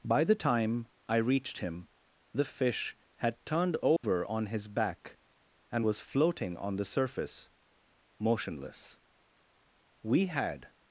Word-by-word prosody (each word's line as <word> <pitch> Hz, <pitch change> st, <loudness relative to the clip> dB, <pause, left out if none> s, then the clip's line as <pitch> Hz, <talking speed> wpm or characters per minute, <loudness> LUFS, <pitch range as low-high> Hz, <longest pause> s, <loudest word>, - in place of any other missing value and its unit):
By 150 Hz, -, +4 dB
the 215 Hz, +6 st, +6 dB
time 115 Hz, -, +1 dB, 0.2 s
I 115 Hz, -, +3 dB
reached 125 Hz, +3 st, +2 dB
him 90 Hz, 0 st, -6 dB, 0.5 s
the 145 Hz, +6 st, +2 dB
fish 130 Hz, -4 st, -1 dB, 0.2 s
had 115 Hz, 0 st, -2 dB
turned 170 Hz, +1 st, +2 dB
over 95 Hz, -, +4 dB
on 110 Hz, 0 st, -1 dB
his 105 Hz, 0 st, -4 dB
back 105 Hz, -4 st, -3 dB, 0.5 s
and 115 Hz, -2 st, +1 dB
was 110 Hz, -1 st, +2 dB
floating 140 Hz, -, +1 dB
on 100 Hz, -1 st, -3 dB
the 100 Hz, -, -1 dB
surface, 130 Hz, +6 st, -1 dB, 0.7 s
motionless. 110 Hz, -, -1 dB, 1.0 s
We 125 Hz, -, +4 dB
had 105 Hz, -, -3 dB
115 Hz, 125 wpm, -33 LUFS, 105-135 Hz, 1.0 s, the